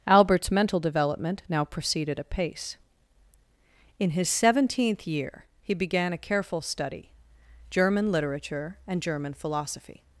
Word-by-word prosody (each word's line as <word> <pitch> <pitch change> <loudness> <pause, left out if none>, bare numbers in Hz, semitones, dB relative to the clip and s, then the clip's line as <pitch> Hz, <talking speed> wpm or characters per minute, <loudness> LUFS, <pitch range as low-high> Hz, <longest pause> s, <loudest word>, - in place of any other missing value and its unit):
Albert's 195 -1 +7
mental 195 -1 +3
development 160 +3 -1
now 155 -5 +1
proceeded 150 -1 -2
apace. 160 +2 -5 1.2
In 190 -4 +1
his 180 0 +1
seventeenth 235 0 +4
year 150 -5 -5 0.2
he 205 - -1
began 180 -1 0
a 170 - -4
careful 195 -2 -2
study - - -6 0.6
German 205 +3 +3
literature 150 +1 -3
and 180 -2 -3
German 145 -3 -4
philosophy. 150 -1 -6
175 Hz, 120 wpm, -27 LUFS, 150-195 Hz, 1.2 s, Albert's